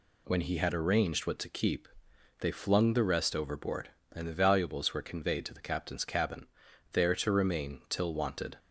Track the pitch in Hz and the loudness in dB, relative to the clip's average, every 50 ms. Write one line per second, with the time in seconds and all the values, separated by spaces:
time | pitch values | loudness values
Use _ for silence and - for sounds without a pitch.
0 | _ _ _ _ _ - 90 90 76 73 90 78 87 87 85 82 80 87 101 113 | _ _ _ _ _ 0 0 0 2 0 0 0 0 0 0 0 2 4 4 4
1 | 107 85 78 - - - - - - - - - - 98 73 - - - - - | 4 2 0 -2 -2 -2 -4 -4 -8 -10 -4 0 0 0 0 0 -6 -16 -20 -20
2 | - - - _ - _ _ _ - 85 - - - 98 98 104 113 113 113 123 | -20 -20 -20 _ -20 _ _ _ -4 -4 -4 -4 2 4 4 6 6 4 4 2
3 | 110 92 87 82 - - - 80 78 69 73 73 - - - - - - - _ | 2 2 2 2 0 0 -2 -2 -4 -4 -6 -6 -4 -4 -4 -4 -8 -12 -18 _
4 | _ _ - 87 82 82 80 82 95 95 98 98 90 78 73 71 71 - - 76 | _ _ -10 -6 -6 -6 0 4 6 6 6 6 4 0 -4 -4 -4 -2 -4 -4
5 | 73 - - 85 76 87 80 76 78 - - - - - 80 78 - - 67 - | -6 -6 -8 -4 -2 -2 -2 -2 -4 -8 -12 -12 -6 -4 -4 -4 -4 -8 -8 -8
6 | - - - 87 80 76 - - - _ _ _ - - - _ _ _ - 90 | -8 -2 0 -2 0 0 -4 -10 -14 _ _ _ -20 -20 -20 _ _ _ 0 2
7 | 87 87 90 - - 107 101 98 95 95 87 78 71 69 71 - - _ - - | 2 2 2 0 0 2 2 2 2 2 0 0 -2 -6 -8 -12 -8 _ -4 -2
8 | 90 85 80 76 76 69 71 - - - - - _ _ | -2 -2 0 -2 -2 -4 -4 -6 -8 -8 -8 -14 _ _